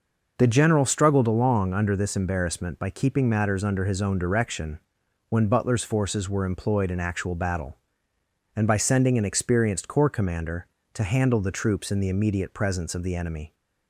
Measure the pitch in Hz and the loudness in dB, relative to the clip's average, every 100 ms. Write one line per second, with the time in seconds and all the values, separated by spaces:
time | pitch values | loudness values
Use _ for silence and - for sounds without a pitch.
0 | _ _ _ - 123 113 160 156 127 - | _ _ _ 2 4 6 6 4 2 4
1 | 156 139 117 110 127 113 92 92 104 98 | 4 4 2 2 2 2 0 0 0 0
2 | 101 101 90 95 87 - 87 78 98 - | 0 -2 -2 0 -2 -4 -8 -6 -8 -2
3 | 139 143 123 107 101 98 101 95 95 95 | -2 0 0 2 0 0 0 0 0 0
4 | 101 95 87 104 120 - 78 80 _ _ | 0 0 0 0 -2 -6 -10 -10 _ _
5 | _ _ _ 113 107 120 - 120 - 107 | _ _ _ 0 2 2 0 -2 0 -2
6 | 98 107 95 98 92 90 - 104 92 90 | -2 -4 -4 -4 -2 -4 -2 -2 -2 -2
7 | 87 85 90 85 90 85 69 - _ _ | -4 -6 -6 -4 -2 -4 -8 -16 _ _
8 | _ _ _ _ _ - 110 107 - 131 | _ _ _ _ _ -2 2 2 2 2
9 | 127 123 101 - - 120 110 92 - 139 | 4 2 0 -4 0 2 2 -2 -2 0
10 | 147 - 95 85 80 85 - _ _ - | 2 0 -2 -2 -4 -8 -10 _ _ -6
11 | 98 127 131 117 95 - 113 98 - 101 | -2 2 2 2 0 -2 -2 -2 -2 -2
12 | 95 95 107 98 92 - 101 92 82 90 | 0 0 0 0 -4 -4 -2 -2 -6 -6
13 | 90 87 85 80 78 _ _ _ | -4 -4 -4 -8 -12 _ _ _